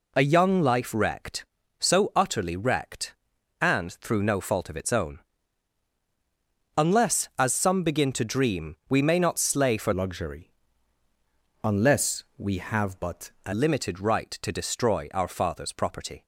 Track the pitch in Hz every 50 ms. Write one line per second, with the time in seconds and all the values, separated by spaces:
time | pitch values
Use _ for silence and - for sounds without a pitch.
0 | _ _ _ - 139 143 156 170 185 190 190 185 165 127 123 123 120 - - 110
1 | 101 85 - - _ - - - - _ _ _ _ _ _ _ - - 170 190
2 | 202 - _ 175 196 - - 117 92 85 85 95 101 127 110 - - _ - -
3 | - - _ _ _ _ _ _ _ _ _ _ 156 175 156 110 85 90 - _
4 | - - 117 104 101 107 104 95 - - 110 92 - - 78 78 - - 123 113
5 | 87 73 69 65 _ _ _ _ _ _ _ _ _ _ _ _ _ _ _ _
6 | _ _ _ _ _ _ _ _ _ _ _ _ _ _ _ - 151 165 190 226
7 | 240 170 - - - - _ - 131 127 - - - 190 185 190 170 165 147 151
8 | 143 135 123 - 127 107 - 131 135 120 95 85 80 78 76 _ _ _ 131 139
9 | 139 151 170 180 180 165 - - - - - 143 139 131 113 104 - 110 98 92
10 | 95 95 87 - 87 76 71 80 87 _ _ _ _ _ _ _ _ _ _ _
11 | _ _ _ _ _ _ _ _ _ _ _ _ - 110 101 98 107 143 139 -
12 | - - - - - _ _ - 95 101 98 90 - - 117 107 104 98 95 _
13 | 90 87 82 _ - - _ _ _ - 98 107 135 160 151 123 - - 87 90
14 | 95 107 110 90 - _ - - - 107 90 90 - - - - 123 117 98 80
15 | 73 - - 95 90 87 - - 98 85 76 - 73 - - - 104 92 - -
16 | - - - - _